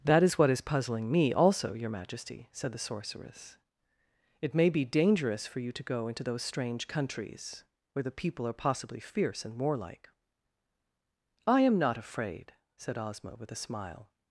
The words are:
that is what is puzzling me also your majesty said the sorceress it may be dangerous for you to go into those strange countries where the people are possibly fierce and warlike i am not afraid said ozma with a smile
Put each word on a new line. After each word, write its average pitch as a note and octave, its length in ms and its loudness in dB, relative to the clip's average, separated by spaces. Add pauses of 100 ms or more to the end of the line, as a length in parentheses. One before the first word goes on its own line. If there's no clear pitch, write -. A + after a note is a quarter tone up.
that D3+ 200 6
is F3+ 140 4
what D3 120 8
is C3 120 2
puzzling A#2 500 -2
me D3+ 220 4
also F3 400 4
your A2+ 160 -6
majesty A#2 600 -10
said - 200 -6
the A#2 60 -10
sorceress - 800 -10 (840)
it D3+ 140 -4
may E3 140 6
be D3+ 160 2
dangerous D3+ 640 4
for - 120 -6
you A#2+ 120 -4
to - 120 -10
go A#2 240 -2
into A#2 160 -6
those A#2+ 200 -4
strange A#2+ 440 -4
countries - 760 -6 (300)
where C#3 100 -2
the B2+ 80 -4
people C3 360 -4
are A#2 60 -4
possibly - 460 -2
fierce - 460 -4
and A2+ 140 -10
warlike C3 500 -4 (1400)
i B3+ 140 6
am B3 180 6
not B2+ 180 4
afraid G#2+ 560 -6 (240)
said - 200 -6
ozma G#2+ 380 -8
with A2 160 -14
a A2+ 40 -10
smile G#2 560 -10 (200)